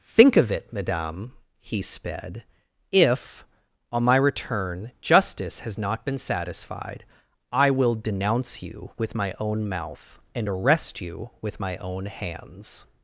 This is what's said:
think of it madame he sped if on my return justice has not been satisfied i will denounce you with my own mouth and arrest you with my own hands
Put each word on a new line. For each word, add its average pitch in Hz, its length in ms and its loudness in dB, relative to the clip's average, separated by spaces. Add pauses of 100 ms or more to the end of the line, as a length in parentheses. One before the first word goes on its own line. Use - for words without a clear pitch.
think 247 340 8
of 120 140 4
it 87 220 -4
madame 90 600 -4 (260)
he 104 220 -4
sped 92 640 -6 (480)
if 143 540 2 (460)
on 120 120 0
my 123 120 6
return 107 760 -2 (100)
justice - 580 2
has 107 180 -8
not 104 280 -4
been 135 120 -4
satisfied 95 880 -6 (460)
i 139 200 4
will 127 240 4
denounce 107 680 -2
you - 340 -12
with 113 180 -4
my 101 240 -2
own 107 280 -2
mouth 82 520 -8 (140)
and 110 160 -4
arrest 101 540 0
you 85 300 -10 (100)
with - 180 -6
my 95 180 -4
own 95 280 -6
hands 92 800 -8 (180)